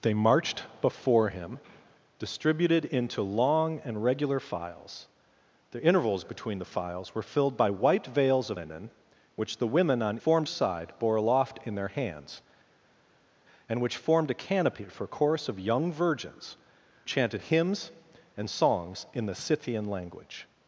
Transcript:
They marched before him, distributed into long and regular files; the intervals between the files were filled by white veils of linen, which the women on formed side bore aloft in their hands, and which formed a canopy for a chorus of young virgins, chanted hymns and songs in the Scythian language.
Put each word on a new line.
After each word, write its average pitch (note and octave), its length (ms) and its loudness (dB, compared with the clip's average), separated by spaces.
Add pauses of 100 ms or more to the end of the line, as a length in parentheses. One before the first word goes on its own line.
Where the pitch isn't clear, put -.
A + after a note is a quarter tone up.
They G#2+ 140 2
marched A2 480 4 (180)
before A#2 480 4
him, F2+ 300 -8 (580)
distributed D#3 680 2
into A#2+ 380 0
long C#3+ 640 2
and G#2+ 180 -4
regular C3+ 380 2
files; - 680 -10 (640)
the A#2 100 -8
intervals B2 420 2
between G#2+ 340 -6
the F#2 140 -8
files F2+ 420 -6
were A2 80 -4
filled C#3 360 0
by A2 120 4
white C3+ 360 2
veils C3 440 2
of F#2+ 100 -4
linen, E2+ 360 -10 (440)
which - 240 -6
the B2 80 0
women C3 380 2
on G#2+ 160 0
formed D#3+ 320 2
side F2 540 -4
bore A2 160 2
aloft A#2+ 500 2
in G#2+ 100 -6
their G2 120 -4
hands, E2+ 540 -8 (1300)
and A#2 140 -2
which A#2+ 160 -2
formed D#3+ 320 2
a B2 100 -4
canopy E3 460 0
for - 180 -10
a - 100 -10
chorus D3+ 360 0
of G2 100 -8
young B2 320 0
virgins, D3+ 640 -4 (480)
chanted A#2 380 -2
hymns E3+ 480 0 (480)
and G#2 100 -6
songs G2 680 0
in A2+ 120 -4
the G2 80 -4
Scythian A2 540 -2
language. F2+ 580 -10 (220)